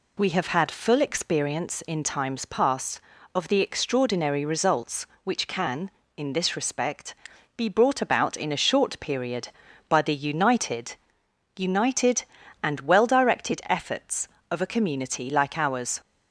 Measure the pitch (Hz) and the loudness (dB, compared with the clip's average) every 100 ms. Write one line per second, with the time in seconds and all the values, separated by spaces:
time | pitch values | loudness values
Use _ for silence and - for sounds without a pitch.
0 | _ - 202 175 - 170 156 - - 254 | _ -2 0 2 2 2 2 0 2 2
1 | 294 - - 156 143 151 175 - - 160 | 2 -2 -2 0 0 -4 -6 -8 -6 -4
2 | 143 147 135 135 - - 156 131 - - | -2 -2 -4 -6 -8 0 2 2 -4 -10
3 | _ - - 185 175 202 - - - 247 | _ -20 -4 -4 0 0 0 -2 0 2
4 | 262 185 147 143 147 160 190 135 117 - | 2 2 0 0 -2 0 2 2 -2 -10
5 | - _ - - - - 165 127 190 _ | -10 _ -6 -4 -4 -4 -4 -4 -8 _
6 | _ - 147 139 180 - - - 131 - | _ -8 -4 -2 -2 -2 -6 -2 -4 -4
7 | - - - - _ - 226 202 254 277 | -16 -18 -20 -20 _ -4 -2 4 4 4
8 | 196 120 123 - 151 143 - 277 262 - | 0 2 2 -2 -4 0 2 4 2 -2
9 | - 135 123 123 - _ - - _ 156 | -6 -4 -4 -6 -8 _ -20 -20 _ 2
10 | 151 147 147 151 208 240 - 120 120 - | 4 -2 -2 2 2 2 0 -6 -8 -16
11 | _ _ _ _ _ - 185 190 247 - | _ _ _ _ _ -6 0 2 0 2
12 | 247 240 - - - - 156 143 139 190 | 2 0 -6 -20 -20 -6 -4 -4 4 6
13 | 233 262 254 - - 165 - 175 - - | 6 4 4 2 -2 -6 -2 -2 -2 -8
14 | - - - _ _ 165 185 233 202 135 | -6 -6 -6 _ _ -4 -2 0 0 0
15 | 131 - 131 143 143 165 147 127 123 - | -4 -6 0 0 0 0 -2 -2 -4 -6
16 | _ _ _ | _ _ _